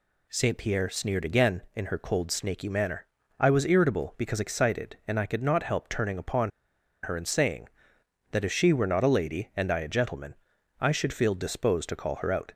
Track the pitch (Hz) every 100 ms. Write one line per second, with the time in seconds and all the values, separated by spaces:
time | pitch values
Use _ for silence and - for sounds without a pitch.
0 | _ _ _ - 123 - 113 98 92 -
1 | 107 95 80 113 120 87 - - 98 87
2 | - 95 85 - 104 - 104 98 98 -
3 | - _ _ _ 135 139 151 185 156 92
4 | 69 - 113 107 104 - 123 101 - -
5 | - 107 101 113 135 165 - 95 _ -
6 | 104 92 - 127 110 _ _ _ _ _
7 | - 85 85 - 131 67 57 _ _ _
8 | _ _ _ 107 98 - 180 143 95 90
9 | 131 120 78 80 - - 92 85 76 113
10 | 123 71 71 - _ _ _ _ 131 156
11 | 143 - 110 92 92 - 120 87 - -
12 | 76 71 87 92 -